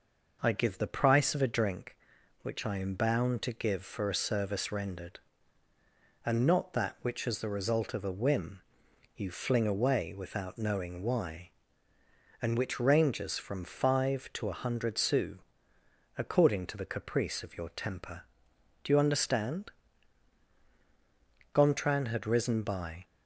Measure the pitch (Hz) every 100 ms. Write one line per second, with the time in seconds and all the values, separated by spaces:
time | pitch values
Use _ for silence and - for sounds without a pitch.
0 | _ _ _ _ 117 107 113 - 107 -
1 | 135 143 - 143 131 117 107 92 - -
2 | _ _ _ _ 120 - 110 98 95 92
3 | 113 117 123 123 - 113 110 95 - -
4 | 104 92 - 104 98 101 - 101 98 87
5 | 85 - _ _ _ _ _ _ _ _
6 | _ _ - 117 131 180 - 120 98 -
7 | 123 - - 107 107 101 95 113 104 107
8 | 98 92 127 131 80 95 _ _ _ _
9 | _ - 98 - - 123 107 98 127 127
10 | 85 95 92 107 92 - 107 101 90 87
11 | 101 127 85 80 87 _ _ _ _ _
12 | _ _ _ _ 113 117 127 - 123 151
13 | 156 113 90 - - 95 85 - 131 131
14 | 131 135 - - 107 85 123 120 113 104
15 | - 139 87 90 _ _ _ _ _ _
16 | _ - - - 160 101 90 101 95 -
17 | - 143 92 - - - 82 - 110 90
18 | - 85 - _ _ _ _ _ - 143
19 | 147 143 - 117 110 170 208 _ _ _
20 | _ _ _ _ _ _ _ _ _ _
21 | _ _ _ _ - - 147 143 151 143
22 | 127 113 104 120 117 110 107 95 82 82
23 | - _